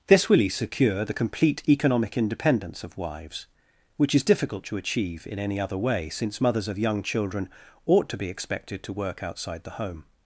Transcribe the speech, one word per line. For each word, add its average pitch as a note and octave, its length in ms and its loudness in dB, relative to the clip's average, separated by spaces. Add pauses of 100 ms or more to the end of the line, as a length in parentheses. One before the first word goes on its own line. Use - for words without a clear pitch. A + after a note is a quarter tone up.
This F#3+ 200 8
will A#2+ 220 6
secure G#2+ 560 0
the G#2+ 80 -6
complete C#3+ 560 0
economic C3 480 4
independence A2 680 0
of - 140 -12
wives, D#2+ 500 -10 (500)
which D3 180 2
is C#3 80 4
difficult A2+ 420 0
to G#2+ 120 -6
achieve F#2 500 -4
in G2+ 120 -8
any G2+ 200 -2
other G2 180 -2
way, G2 320 -2
since G#2+ 320 -6
mothers A2+ 260 0
of G2 120 -6
young G#2+ 240 0
children G2+ 460 -4 (360)
ought F#3 240 2
to - 80 -8
be G2 120 -6
expected - 540 -8
to G2+ 100 -8
work G2 300 -6
outside E2+ 400 -8
the - 80 -12
home. F2 320 -8 (220)